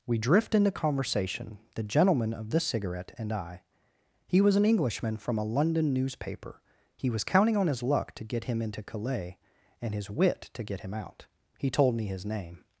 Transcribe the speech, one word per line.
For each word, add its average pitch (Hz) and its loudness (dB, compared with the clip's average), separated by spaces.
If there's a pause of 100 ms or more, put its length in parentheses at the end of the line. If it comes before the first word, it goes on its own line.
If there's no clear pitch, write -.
We 120 2
drift 147 4
into 202 6
conversation, 120 -2 (160)
the 113 -4
gentleman 127 2
of 107 -6
the 139 2
cigarette 92 -4
and 107 -4
I. 87 -6 (640)
He 185 4
was 202 6
an 208 4
Englishman 135 0
from 113 -2
a 107 0
London 151 2
newspaper. - -4 (360)
He 131 -2
was 110 -2
counting 214 4
on 196 2
his 127 -2
luck 123 0
to - -10
get 113 -4
him 113 0
into 110 -4
Calais 107 -6 (440)
and 113 -2
his 104 -4
wit 151 0
to 113 -8
get 101 -6
him 95 -6
out. - -10 (320)
He 139 0
told 127 4
me 110 -2
his 95 -6
name. 92 -6 (160)